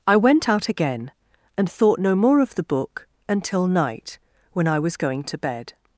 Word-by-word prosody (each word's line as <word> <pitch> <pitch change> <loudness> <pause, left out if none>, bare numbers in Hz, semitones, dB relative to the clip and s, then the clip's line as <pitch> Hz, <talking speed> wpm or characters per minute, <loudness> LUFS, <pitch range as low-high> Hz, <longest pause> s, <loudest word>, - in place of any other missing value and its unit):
I 200 +1 +7
went 255 +4 +4
out 210 0 +1
again, 140 - -3 0.4
and 195 -2 0
thought 215 +2 +3
no 190 0 +2
more 255 +9 +5
of 255 -3 -1
the 180 - -3
book 135 -4 -5 0.2
until 195 -3 -1
night, 160 -11 -2 0.3
when 170 -2 0
I 155 -1 +1
was 165 +2 -3
going 140 -2 -3
to - - -7
bed. 120 -2 -7
180 Hz, 190 wpm, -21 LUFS, 145-210 Hz, 0.4 s, I